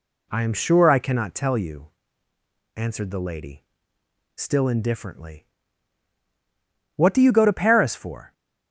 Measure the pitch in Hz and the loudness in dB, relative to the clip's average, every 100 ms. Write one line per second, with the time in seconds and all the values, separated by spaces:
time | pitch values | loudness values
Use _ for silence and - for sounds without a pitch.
0 | _ _ _ 110 113 107 - 170 170 135 | _ _ _ -4 -2 -4 2 4 6 4
1 | - 127 104 - 139 123 85 73 76 _ | 0 -4 -4 -4 -2 -2 -4 -10 -16 _
2 | _ _ _ _ _ _ _ - 113 110 | _ _ _ _ _ _ _ -8 -8 -6
3 | 101 95 90 82 73 69 _ _ _ _ | -6 -6 -6 -8 -12 -16 _ _ _ _
4 | _ _ _ - - 143 131 117 113 113 | _ _ _ -16 -4 -2 0 0 -2 -6
5 | 98 67 80 78 _ _ _ _ _ _ | -8 -14 -16 -16 _ _ _ _ _ _
6 | _ _ _ _ _ _ _ _ _ - | _ _ _ _ _ _ _ _ _ 0
7 | 180 262 262 220 214 - 208 233 139 - | 2 6 6 6 4 2 2 4 2 -4
8 | 90 64 58 _ _ _ _ | -12 -12 -16 _ _ _ _